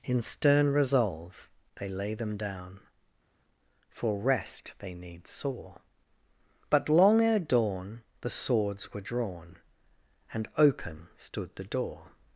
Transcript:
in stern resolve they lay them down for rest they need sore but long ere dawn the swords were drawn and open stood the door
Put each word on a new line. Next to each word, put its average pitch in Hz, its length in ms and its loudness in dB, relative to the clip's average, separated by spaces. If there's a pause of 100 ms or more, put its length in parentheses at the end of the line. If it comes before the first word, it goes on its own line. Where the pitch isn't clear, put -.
in 127 180 0
stern 143 480 2
resolve 120 800 0 (260)
they 101 120 -6
lay 98 260 -4
them 107 240 -4
down 95 420 -8 (1080)
for 107 300 -2
rest 113 600 -2
they 92 140 -8
need 87 340 -12
sore 95 540 -8 (880)
but 147 200 2
long 196 320 8
ere 226 180 4
dawn 110 640 0 (180)
the 123 80 -4
swords 104 640 -2
were 107 60 -6
drawn 92 580 -6 (760)
and 110 240 -2
open 85 600 2
stood - 400 -8
the 98 80 -8
door 90 480 -6 (240)